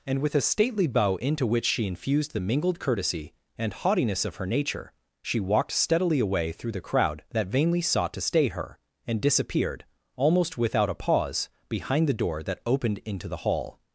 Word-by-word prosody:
And 135 0 -1
with 150 +1 -1
a 145 - +4
stately 210 - +3
bow 100 -7 +2
into 140 - 0
which 115 +1 +1
she 110 - +2
infused 140 - -1
the 110 - -1
mingled 145 - 0
courtesy 90 - -1 0.2
and 110 -2 -3
haughtiness 150 - +1
of - - -6
her 95 - -4
nature, 140 +8 -2 0.3
she 115 - 0
walked 100 +2 +1
steadily 165 -3 +3
away 95 -7 0
through 115 +7 -7
the 95 - -5
crowd 75 -2 0
that 110 -4 0
vainly 165 - +2
sought 170 - +1
to - - -7
stay - - +3
her, - - -8 0.3
and 115 -2 -1
disappeared, 145 +2 +1 0.3
almost 165 +4 +2
without 110 -3 +2
a 90 - -3
pause, - - 0 0.2
behind 150 +4 0
the 140 - +3
door 80 -7 -2
that 95 - -4
opened 120 -5 0
into 100 -5 -7
the - - -6
hall. - - -3
120 Hz, 190 wpm, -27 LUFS, 100-150 Hz, 0.3 s, a